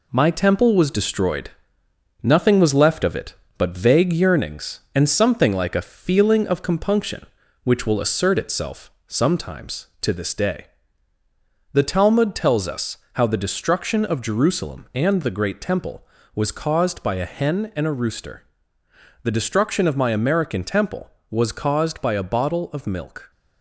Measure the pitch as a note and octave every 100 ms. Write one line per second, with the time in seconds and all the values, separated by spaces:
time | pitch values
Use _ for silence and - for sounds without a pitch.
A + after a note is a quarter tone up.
0 | _ C3 D#3 E3 G3 G3 A#3+ G3 D3 -
1 | - - F2+ D2 - _ _ _ _ _
2 | _ _ A2 D#3+ G#3+ G3 E3 C#3 D3+ D#3+
3 | F2 B1+ - _ _ _ F2+ F2+ A2 D3+
4 | F3+ E3 F#3 F3 D#2+ D2+ - - _ C#3
5 | D3 - A#3 A#3+ B2+ F#2+ F2+ F2+ - -
6 | - F#3 G#3+ A3 G#3+ F3 - E3 - G#3
7 | - - - _ _ _ - B2 A2+ G#2+
8 | G#2 - F#3 E3+ - - C#2+ - - _
9 | _ - B2 F3 - C#2+ - - - _
10 | - F2+ E2 - G2+ E2 - _ _ _
11 | _ _ _ _ _ _ _ C#3 C#3 F#3
12 | G3+ A3+ A3 - D3 A#2 F2 - - -
13 | _ - A#2 G#2 G2 - - F3+ - A3
14 | G#3+ D3 A#2 G#2+ D3+ - D2+ C2 - B2
15 | F3 G3 C#3 F#3+ G3+ - - F#3 D2 -
16 | _ _ _ - G#2+ - D3+ D#3 F3+ -
17 | A2 F#2 F2+ - C#3 F#3 G#3+ D3+ D#3 C3+
18 | A#2+ - D2 - _ _ _ _ _ _
19 | - _ A#2 A2 - F#3+ G#3+ - F3 C3+
20 | B2+ G#2+ A#2+ E3 D#3 F#2+ F2 G3+ G#3+ -
21 | - _ _ A2 A#2 - D3 D3 D#3+ -
22 | B2+ G#2 F#2 A#2 C#3+ E3+ F3 C#3+ A2 F#2
23 | C2 - - _ _ _